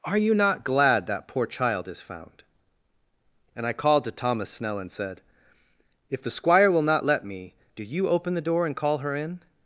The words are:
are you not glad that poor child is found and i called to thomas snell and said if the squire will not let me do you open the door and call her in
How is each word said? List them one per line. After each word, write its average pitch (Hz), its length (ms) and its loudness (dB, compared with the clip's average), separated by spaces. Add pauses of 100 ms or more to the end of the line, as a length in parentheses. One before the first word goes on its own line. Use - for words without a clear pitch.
are 175 140 0
you 214 160 4
not 202 300 2
glad 131 440 4
that 101 200 -4
poor 123 180 -2
child 110 420 -2
is 87 140 -12
found - 420 -16 (1120)
and 117 120 -4
i 117 60 -2
called 147 320 2
to 113 60 -6
thomas 117 380 -4
snell 107 300 -6
and 92 120 -10
said 95 300 -8 (880)
if 131 120 -6
the 117 100 -6
squire 190 400 4
will 165 100 4
not 151 240 0
let 143 200 0
me 92 280 -12 (220)
do 110 80 -8
you 160 240 -4
open 175 260 0
the 175 80 -2
door 170 240 0
and 147 100 -4
call 147 240 0
her 139 160 -4
in 160 260 -8 (240)